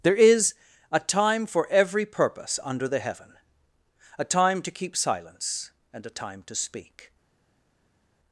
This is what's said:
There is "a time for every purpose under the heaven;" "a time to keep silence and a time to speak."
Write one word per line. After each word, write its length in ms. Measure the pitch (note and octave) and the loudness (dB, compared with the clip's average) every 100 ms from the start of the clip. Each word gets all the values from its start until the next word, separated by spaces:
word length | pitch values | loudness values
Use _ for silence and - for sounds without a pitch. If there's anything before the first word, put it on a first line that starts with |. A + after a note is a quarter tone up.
There 120 | E3 | 2
is 380 | G3 A3+ A#3 - - _ _ _ | 6 8 8 2 -4 _ _ _
"a 80 | D#3 | -2
time 460 | - F#3+ G#3+ A3 | 0 0 0 -2
for 220 | G#3+ E3+ D3+ | -2 -4 2
every 360 | G3 F#3+ G3+ | 2 2 -2
purpose 540 | G#3 - C#3+ - - - | -6 0 0 0 -8 -8
under 240 | C#3 C3 C3 | -6 -6 -4
the 120 | C3 | -4
heaven;" 340 | A#2+ F#2 - - _ _ _ _ _ _ - - | -4 -10 -16 -20 _ _ _ _ _ _ -20 -10
"a 80 | |
time 360 | C#3+ F3+ F#3 F#3+ | -2 2 2 0
to 80 | E3 | -8
keep 260 | - F3+ - | -10 -8 -4
silence 760 | D3 F#2 E2+ - - - - _ _ | -2 -4 -6 -10 -8 -8 -12 _ _
and 120 | A#2 | -16
a 40 | A2+ | -14
time 340 | - G#2+ G2 | -12 -12 -14
to 120 | - | -10
speak." 560 | A2 - A2 F2 - - _ _ _ _ _ _ _ _ _ _ _ _ | -8 -8 -10 -16 -20 -20 _ _ _ _ _ _ _ _ _ _ _ _